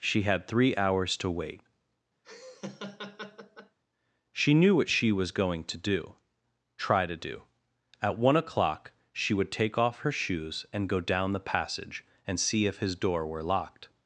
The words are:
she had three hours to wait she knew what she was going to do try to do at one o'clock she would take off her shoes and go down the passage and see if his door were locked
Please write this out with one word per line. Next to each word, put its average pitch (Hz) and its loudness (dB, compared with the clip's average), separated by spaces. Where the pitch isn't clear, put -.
she 107 0
had 95 2
three 123 2
hours 95 2
to 95 -2
wait 85 -6
she - 4
knew 180 8
what 135 4
she 117 2
was 95 0
going 90 0
to - -10
do 92 -2
try 95 2
to 85 -6
do 62 -10
at 101 -2
one 131 4
o'clock 95 -2
she - -2
would 95 0
take 110 0
off 117 0
her 147 -2
shoes 80 -6
and 98 -4
go 95 0
down 92 0
the 98 -4
passage - -6
and 92 -2
see 107 0
if 95 -2
his 95 -2
door 87 0
were 80 -6
locked 85 -4